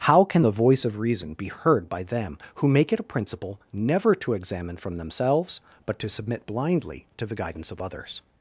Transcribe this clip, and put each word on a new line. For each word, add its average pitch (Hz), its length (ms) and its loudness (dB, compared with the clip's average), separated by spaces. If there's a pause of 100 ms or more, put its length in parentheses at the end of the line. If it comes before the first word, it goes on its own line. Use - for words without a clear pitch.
How 165 180 8
can 170 220 4
the 113 80 6
voice 120 340 4
of 104 140 -2
reason 107 340 -2
be 95 160 -8
heard 107 400 0
by 90 160 -6
them 92 340 -4 (160)
who 143 140 2
make 143 240 4
it 220 80 -2
a - 20 -10
principle 101 560 -6 (140)
never 165 420 2
to - 180 -2
examine 87 440 -6
from 87 200 -8
themselves, 127 640 0 (260)
but - 140 -4
to 110 80 -6
submit 110 400 -4
blindly 110 600 -2 (100)
to 117 80 -6
the 107 100 -8
guidance 82 380 -6
of 90 100 -12
others? - 400 -8 (200)